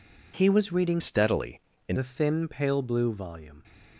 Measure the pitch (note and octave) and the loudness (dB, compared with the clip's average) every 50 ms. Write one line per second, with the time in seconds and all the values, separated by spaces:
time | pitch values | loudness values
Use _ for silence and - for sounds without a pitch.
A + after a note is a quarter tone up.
0 | - - - - - - - - F#3+ G3 F#3+ G#3+ G3+ G3+ E3+ F3+ F#3 E3+ E3+ E3+ | -20 -20 -20 -20 -20 -20 0 2 4 6 6 4 2 2 0 0 0 2 0 0
1 | - - - G#2 G#2+ A2 G#2 D2+ A#1+ A#1+ - - _ _ _ _ _ - - B2+ | -2 0 2 2 4 4 2 0 -2 -6 -10 -18 _ _ _ _ _ -4 -2 -2
2 | C3 B2+ - - D3+ D3 D#3 D#3+ E3 D#3 - - C#3+ C#3 C#3 C#3 C3+ A#2+ A#2+ A#2+ | -2 -6 -2 -2 0 0 0 -2 -4 -6 -4 -2 -2 0 0 0 -2 0 0 0
3 | A#2+ A#2+ G#2+ G2 F#2+ F2 E2 D#2+ D#2 D2 D2 D2 - - - - - - - | 0 0 -2 -4 -8 -10 -10 -12 -14 -16 -18 -20 -20 -20 -20 -20 -20 -20 -20